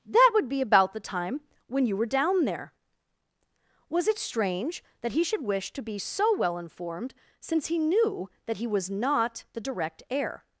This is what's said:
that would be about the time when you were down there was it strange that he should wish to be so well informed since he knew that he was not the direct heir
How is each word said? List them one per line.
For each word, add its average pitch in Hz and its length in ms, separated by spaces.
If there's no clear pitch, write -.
that 453 280
would 320 160
be 269 120
about 202 320
the 214 60
time 196 420
when 262 180
you 208 100
were 208 100
down 302 400
there 156 280
was 330 180
it 415 100
strange 208 680
that 233 100
he 277 120
should 339 200
wish 196 300
to - 80
be 208 180
so 427 380
well 175 200
informed 170 560
since - 280
he 339 100
knew 311 520
that 226 120
he 226 100
was 190 220
not 233 540
the 233 80
direct 196 480
heir 247 360